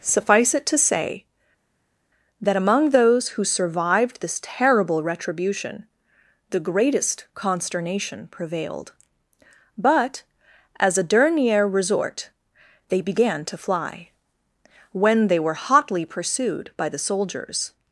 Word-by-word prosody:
Suffice 230 Hz, +6 st, +4 dB
it 290 Hz, 0 st, -2 dB
to 305 Hz, -, +1 dB
say, 300 Hz, -, +2 dB, 1.2 s
that 200 Hz, -1 st, +1 dB
among 220 Hz, +11 st, +3 dB
those 245 Hz, -2 st, +4 dB
who 205 Hz, -, -4 dB
survived 185 Hz, +4 st, 0 dB
this 170 Hz, -1 st, -5 dB
terrible 200 Hz, -12 st, +1 dB
retribution, 180 Hz, +5 st, -5 dB, 0.6 s
the 185 Hz, -, -2 dB
greatest 200 Hz, -, 0 dB
consternation 185 Hz, -1 st, -4 dB
prevailed; 170 Hz, -2 st, -9 dB, 0.9 s
but, 265 Hz, +2 st, +1 dB, 0.6 s
as 190 Hz, 0 st, +3 dB
a 190 Hz, -, +2 dB
dernier 230 Hz, -, +3 dB
resort, 195 Hz, 0 st, -2 dB, 0.6 s
they 185 Hz, 0 st, -1 dB
began 200 Hz, -6 st, -1 dB
to -, -, -7 dB
fly, 180 Hz, -1 st, -5 dB, 0.8 s
when 215 Hz, +2 st, +3 dB
they 175 Hz, -2 st, +3 dB
were 160 Hz, 0 st, -2 dB
hotly 250 Hz, -, +2 dB
pursued 180 Hz, +10 st, -4 dB
by -, -, -3 dB
the 145 Hz, -, -9 dB
soldiers. 195 Hz, +4 st, -4 dB
200 Hz, 110 wpm, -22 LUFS, 175-235 Hz, 1.2 s, Suffice